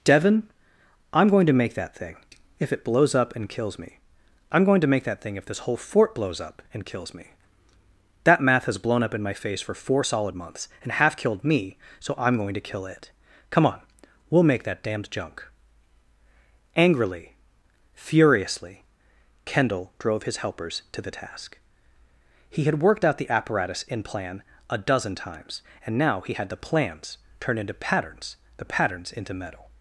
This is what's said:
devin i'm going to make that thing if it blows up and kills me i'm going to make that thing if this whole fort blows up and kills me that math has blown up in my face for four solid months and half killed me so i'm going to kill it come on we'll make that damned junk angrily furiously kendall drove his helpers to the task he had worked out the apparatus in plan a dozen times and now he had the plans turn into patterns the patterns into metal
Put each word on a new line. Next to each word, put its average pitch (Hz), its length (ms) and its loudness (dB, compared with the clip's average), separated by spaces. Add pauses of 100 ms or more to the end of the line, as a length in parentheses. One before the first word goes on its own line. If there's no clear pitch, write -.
devin 185 460 6 (640)
i'm 190 140 6
going 196 180 6
to 151 80 6
make 120 220 2
that 90 200 -6
thing 85 220 -12 (420)
if 147 140 -2
it - 100 -6
blows 127 300 2
up 123 220 0
and 110 120 -8
kills 107 300 -6
me - 220 -18 (520)
i'm 175 140 4
going 196 160 4
to 151 60 4
make 135 160 2
that 107 180 -6
thing 101 140 -8
if 95 100 -10
this - 140 -8
whole 120 180 -4
fort - 380 2
blows 92 260 -4
up 80 200 -12 (120)
and 104 120 -8
kills 90 280 -12
me 85 180 -18 (920)
that 170 180 6
math 131 240 2
has 101 120 -2
blown 117 260 2
up 110 100 -4
in 107 80 -4
my 101 120 -4
face 101 280 -6
for - 120 -10
four 135 300 0
solid 104 340 -2
months - 360 -12 (140)
and 120 80 -6
half 151 260 2
killed 107 260 -2
me 127 340 0 (220)
so - 180 -6
i'm 123 200 2
going 101 160 -4
to 98 80 -6
kill 95 240 -10
it - 260 -16 (400)
come 160 140 6
on - 160 0 (480)
we'll 175 140 6
make 139 200 4
that 95 200 -8
damned 107 280 -6
junk - 360 -10 (1300)
angrily 120 600 2 (580)
furiously 113 920 2 (600)
kendall 101 520 0
drove 107 260 -2
his 117 140 -6
helpers 87 540 -8
to - 100 -8
the 95 100 -10
task - 480 -16 (880)
he 151 160 -2
had 151 160 2
worked 202 220 4
out 156 140 2
the 143 120 -6
apparatus 101 540 -2
in 113 200 -6
plan 95 400 -8 (260)
a 123 80 -4
dozen 113 380 0
times - 480 -14 (220)
and 113 120 -2
now 127 240 0
he - 140 -8
had 101 140 -6
the 107 80 -8
plans 107 600 -4 (220)
turn 120 180 -4
into 101 160 -6
patterns - 640 -6 (200)
the - 80 -12
patterns 92 460 -4
into 98 220 -10
metal 90 360 -12 (120)